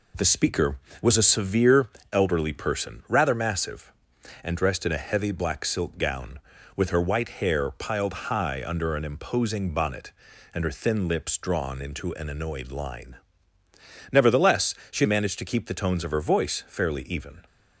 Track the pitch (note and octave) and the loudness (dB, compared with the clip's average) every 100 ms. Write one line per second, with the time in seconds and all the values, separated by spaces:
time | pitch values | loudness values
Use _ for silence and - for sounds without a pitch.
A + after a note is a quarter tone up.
0 | _ - F#2+ - D#3 - D2 C#2 - - | _ 0 0 4 2 4 0 0 -14 0
1 | A#2 A2+ G#2 - G2 A2 B2 C3+ A#2+ - | 2 4 4 2 2 4 8 6 4 -10
2 | - G2+ F#2+ F2 D#2 D2 D2+ C#2 - A1+ | -2 2 4 2 0 -2 -4 -4 -6 -12
3 | - B2 D3+ A#2 A2+ G2+ - - - _ | 0 2 2 2 0 -2 -6 -10 -20 _
4 | _ _ - - E2+ F2 F#2+ F#2 - D2+ | _ _ -20 -12 -6 0 2 2 -2 -4
5 | - G#2 G#2 F2 E2+ C#2+ - - E2+ F2+ | -2 -2 -2 -2 -4 -2 -4 -4 -4 -2
6 | D#2 C2+ A#1+ B1+ _ - - - F#2 F2 | -4 -4 -10 -16 _ -20 -12 -2 2 2
7 | F2 A2 A#2 - G2 D2+ C#2 - - G#2+ | 2 0 -2 -2 0 0 -2 -6 -6 -2
8 | G2+ F2 - A2+ E2 C2+ A1 E2+ D#2+ D2+ | -2 -4 -4 -2 -2 -4 -4 -2 -2 -2
9 | D#2 D2 - A#2+ A2+ G#2+ F#2 E2 D2+ B1+ | -4 -8 -4 0 0 -2 -2 -2 -2 -4
10 | - _ - - - E2+ E2 - A#2+ A2 | -14 _ -20 -20 -10 -4 -4 0 0 0
11 | F2+ E2 - - - E2+ C2+ C2+ C#2 C#2+ | 0 -2 -4 -6 -2 -2 -2 -6 -8 -6
12 | - - D2+ D2 D#2+ C#2 B1+ C2+ C#2+ A#1 | -6 -6 -8 -6 -6 -6 -8 -6 -6 -8
13 | A#1+ B1+ _ _ _ _ _ _ - - | -14 -20 _ _ _ _ _ _ -20 -20
14 | - C#3 A#2+ B2 F#3 A2+ - - - - | 2 6 6 6 4 4 -2 -6 -10 0
15 | B2+ G#2 G#2 - F#2 A#2+ - F#2 F#2+ F2+ | 2 2 0 -4 -2 -4 -2 -2 0 0
16 | D#2+ D2+ F2+ F#3 D2 - - - E2+ C#2+ | 0 -2 2 2 0 -6 -8 -2 -2 -2
17 | C2 F2 C#2+ - - _ _ _ | -4 -6 -8 -18 -20 _ _ _